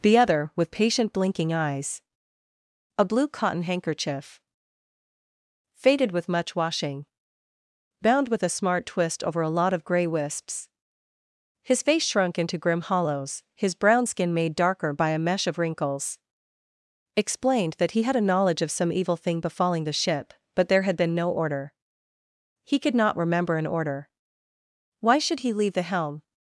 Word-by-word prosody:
'The 215 +2 +7
other, 155 -11 +4
with 170 -3 0
patient 220 0 +2
blinking 190 -4 0
eyes, 145 -4 -2 1.0
a 205 - +5
blue 245 +9 +1
cotton 200 - -2
handkerchief, 160 -5 -4 1.3
faded 260 -5 +3
with 175 0 -3
much 170 -1 -2
washing, 155 -4 -2 1.0
bound 255 +4 +4
with 225 -4 -1
a 180 - +2
smart 180 0 -1
twist 170 -5 -2
over 170 0 -1
a 160 - 0
lot 175 +3 +1
of 175 -3 -1
grey 175 -1 +1
wisps, 155 -3 -4 0.9
his 255 -1 +1
face 305 +2 +4
shrunk 185 -3 +1
into 170 +2 -1
grim 170 +1 0
hollows, 150 -7 -2
his 195 -5 -2
brown 225 +5 +5
skin 180 -6 -1
made 165 -1 0
darker 175 -3 +1
by 160 +2 +1
a 155 0 0
mesh 180 +4 0
of 175 - -2
wrinkles, 155 -5 -3 1.0
explained 210 -4 +1
that 175 +2 +1
he 225 0 +2
had 265 +3 0
a 250 - +3
knowledge 185 -4 +2
of 165 -2 -1
some 170 0 0
evil 180 -2 0
thing 165 0 -3
befalling 170 -1 -1
the 155 - -4
ship, 150 -2 -1 0.2
but 185 -1 +2
there 190 0 +5
had 190 -3 -1
been 170 -1 +1
no 170 +1 0
order; 145 -4 -3 0.9
he 285 - +2
could 290 -2 -1
not 215 -2 +4
remember 170 0 0
an 160 -1 -1
order; 145 -4 -4 0.9
why 235 +2 +5
should 310 +1 0
he 245 -3 -1
leave 205 -2 0
the 185 - +1
helm? 165 -5 -4
175 Hz, 165 wpm, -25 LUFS, 160-205 Hz, 1.3 s, The